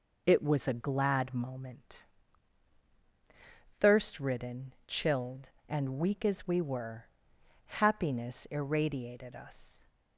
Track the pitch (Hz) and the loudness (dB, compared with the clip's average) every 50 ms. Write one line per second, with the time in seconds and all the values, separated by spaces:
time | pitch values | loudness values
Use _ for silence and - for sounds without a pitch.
0 | _ _ _ _ _ - 180 - - 147 151 139 - 139 117 120 - 143 135 135 | _ _ _ _ _ 6 6 6 6 2 2 2 2 -2 -2 -2 -4 -2 0 2
1 | 135 139 139 135 131 127 127 123 123 131 131 131 131 127 123 143 _ _ - - | 2 2 2 2 0 0 -2 -4 -4 -4 -8 -10 -12 -12 -14 -16 _ _ -18 -18
2 | - _ _ _ _ _ _ _ _ _ _ _ _ _ _ _ _ _ _ _ | -18 _ _ _ _ _ _ _ _ _ _ _ _ _ _ _ _ _ _ _
3 | _ _ _ _ _ _ - - - - - - - - - _ - 208 208 220 | _ _ _ _ _ _ -20 -20 -20 -20 -20 -20 -20 -20 -2 _ 6 8 8 6
4 | - - - - 139 135 127 120 123 123 123 123 135 131 - _ _ - - - | 4 0 -6 -2 -2 -2 -2 -2 -4 -8 -8 -8 -10 -12 -16 _ _ -6 -6 0
5 | - 165 143 127 123 123 131 135 139 - _ _ _ - - 147 139 131 131 139 | 2 2 2 2 -2 -6 -10 -12 -16 -18 _ _ _ -4 -2 -2 0 -2 -2 0
6 | 165 190 208 - - 208 190 - - - 175 180 170 143 131 123 113 113 113 113 | 0 -2 0 0 0 -2 -2 -2 -2 0 0 0 0 0 -4 -4 -4 -8 -10 -12
7 | - _ _ _ _ _ _ _ - - - - _ - - - 214 214 214 - | -16 _ _ _ _ _ _ _ -20 -20 -20 -20 _ -14 -2 2 4 4 4 2
8 | 185 156 - - 117 123 - - - - 147 147 143 135 151 156 156 151 143 131 | -2 -2 0 -2 -4 -6 -6 -8 -8 -4 -4 -4 -2 0 2 2 2 2 0 -4
9 | 120 120 120 120 127 123 123 123 123 - - - - - - - - _ _ _ | -6 -8 -10 -12 -14 -14 -12 -14 -14 -14 -14 -12 -12 -14 -14 -16 -20 _ _ _
10 | _ _ _ | _ _ _